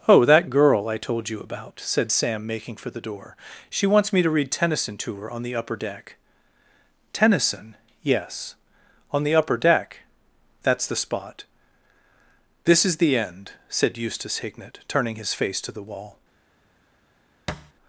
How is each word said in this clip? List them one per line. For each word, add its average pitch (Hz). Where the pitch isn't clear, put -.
"Oh, 156
that 151
girl 131
I 113
told 113
you 110
about," 110
said -
Sam 110
making 113
for -
the 113
door. 101
"She -
wants 202
me 185
to 165
read 147
Tennyson 151
to 104
her 104
on 120
the 123
upper 117
deck." 101
"Tennyson?" 139
"Yes." -
"On 147
the 151
upper 156
deck?" 127
"That's 131
the 120
spot." 104
"This 165
is 170
the 143
end," 98
said 110
Eustace 113
Hignett, 107
turning 117
his 104
face 98
to -
the 104
wall. 101